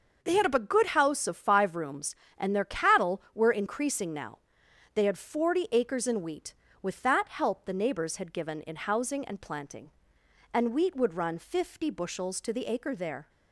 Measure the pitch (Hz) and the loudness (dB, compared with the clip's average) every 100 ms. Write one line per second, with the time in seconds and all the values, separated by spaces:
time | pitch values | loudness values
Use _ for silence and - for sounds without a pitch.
0 | _ _ - 370 359 254 208 427 427 320 | _ _ 2 4 4 2 4 4 4 4
1 | 285 285 - 170 - 202 208 165 147 143 | 4 2 -4 -4 4 4 4 0 -6 -6
2 | - - _ _ 196 202 196 - 392 427 | -8 -10 _ _ 0 0 -2 0 4 4
3 | 180 196 - - 226 - 202 - 294 - | 4 -2 -8 2 2 4 -4 -2 -2 -2
4 | 180 151 113 - _ _ _ _ _ - | -4 -6 -8 -14 _ _ _ _ _ 2
5 | 202 185 - 302 330 349 - 226 240 254 | 2 0 -6 0 2 2 2 0 2 -2
6 | 233 226 165 151 - _ _ _ 190 - | -2 -2 -4 -10 -14 _ _ _ -8 -2
7 | 254 320 415 - 277 190 - 190 226 190 | 2 2 0 -2 -2 -2 -6 -2 0 0
8 | 160 - 175 175 156 156 - 160 - 214 | -4 -6 -6 -6 -6 -8 -10 -8 -2 -2
9 | 247 277 - 202 - 185 - 107 127 _ | 0 -4 -6 -10 -8 -10 -8 -14 -18 _
10 | _ _ _ _ _ 240 233 254 370 285 | _ _ _ _ _ -2 0 0 0 2
11 | 220 165 170 170 - 359 349 - 302 190 | 0 0 -4 -4 -4 -2 -2 -4 -6 -4
12 | 175 - 185 190 - 226 - 247 294 220 | -6 -4 -6 -4 -4 -4 -4 -4 -4 -4
13 | 170 135 - _ _ | -6 -6 -12 _ _